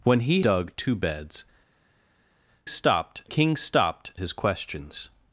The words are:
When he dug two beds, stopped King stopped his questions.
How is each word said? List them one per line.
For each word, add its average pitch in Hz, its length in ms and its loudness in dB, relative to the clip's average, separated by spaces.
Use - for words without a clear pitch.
When 123 180 6
he 160 200 2
dug 92 340 2
two - 180 -2
beds, 78 500 -4
stopped - 580 0
King 156 320 2
stopped - 600 -2
his 95 160 -6
questions. - 800 -6